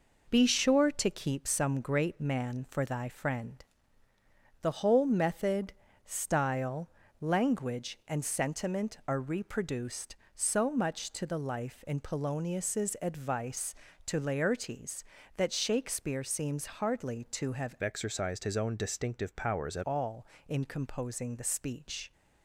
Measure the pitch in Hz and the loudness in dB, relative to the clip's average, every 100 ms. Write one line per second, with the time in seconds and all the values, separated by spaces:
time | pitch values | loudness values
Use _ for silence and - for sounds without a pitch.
0 | _ _ - 240 247 - - 269 294 - | _ _ 2 6 6 6 6 6 6 4
1 | - - - 139 - - 143 135 123 143 | -2 0 -2 -2 -2 2 2 2 2 2
2 | 160 - 143 131 123 123 131 - 135 123 | 2 0 0 0 0 -4 -4 -2 0 -2
3 | 123 - 147 127 117 131 - _ _ _ | -4 -2 -2 -2 -6 -12 -20 _ _ _
4 | _ _ _ _ _ - 165 - 202 240 | _ _ _ _ _ -2 -2 2 6 6
5 | 277 202 165 - 196 196 196 - - _ | 6 4 4 2 0 0 -2 -12 -20 _
6 | - - - 156 139 131 127 139 170 - | -10 -6 2 2 4 2 0 -4 -8 -14
7 | - _ 151 175 262 233 131 123 123 - | -20 _ 2 4 4 2 0 -4 -8 -14
8 | - 151 139 - 139 156 190 196 214 - | -4 -2 -2 0 0 0 -2 -2 -2 -6
9 | - 135 135 170 208 - 175 127 123 - | -2 -2 0 -4 -2 -4 -2 -2 -4 -8
10 | - - - - - 208 247 294 165 - | -12 -16 -20 -4 2 4 4 2 0 -2
11 | - - 165 165 139 120 123 - - 143 | -10 -6 -4 -2 -2 -2 -4 -8 -4 -4
12 | - 147 143 151 170 180 - 220 208 - | -2 -2 0 0 -2 -2 -2 0 -2 -2
13 | 175 160 135 123 123 - - - - - | -4 -2 -2 0 -2 -6 -8 -8 -20 -14
14 | - 160 143 139 170 240 - - - - | -2 0 0 2 2 2 -4 -8 -10 -12
15 | - - - - 185 - - 226 - - | -14 -20 -14 -2 0 0 2 0 0 -4
16 | - 135 135 - 147 143 - - 214 247 | -2 -2 -2 -2 0 -2 -4 -2 -2 0
17 | 131 117 117 - 135 123 127 - 104 - | -2 -6 -6 -4 -2 -2 -4 -2 -2 -2
18 | 107 - 92 92 104 104 113 110 101 - | -4 -2 -2 -2 -2 0 0 0 -2 -2
19 | 120 120 101 - 117 95 73 90 113 143 | -4 -2 -6 -2 0 0 -2 -4 -2 0
20 | 120 113 - - - 143 135 147 135 - | -2 -6 -18 -20 -4 -2 -2 -4 -6 -4
21 | 123 117 123 117 117 - 139 120 - - | -6 -4 -6 -4 -4 -4 -4 -8 -8 -10
22 | - _ _ _ | -10 _ _ _